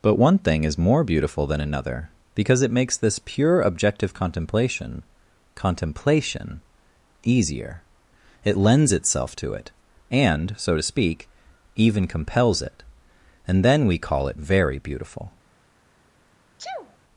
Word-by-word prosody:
But 105 0 +3
one 155 +12 +6
thing 80 - 0
is 75 -2 -2
more 120 - +4
beautiful 75 -3 -1
than 75 0 -3
another, 70 0 -6 0.2
because 125 +5 +2
it 135 -4 +2
makes 125 +1 +1
this 110 -4 0
pure 165 +6 +1
objective 105 +2 0
contemplation 95 +7 -3 0.5
contemplation 95 - -2 0.6
easier, 115 - -1 0.6
it 105 -1 +1
lends 125 +9 +5
itself - - 0
to - - -7
it, - - -13 0.4
and, 105 - +1
so 85 - -1
to 75 - -1
speak, 80 0 -2 0.5
even 105 -4 +2
compels 90 +6 0
it, - - -13 0.6
and 95 +1 +2
then 135 +2 +5
we 90 -6 +2
call 70 -3 -3
it 70 - -9
very 80 -2 +1
beautiful. - - -12
95 Hz, 125 wpm, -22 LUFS, 80-120 Hz, 0.6 s, one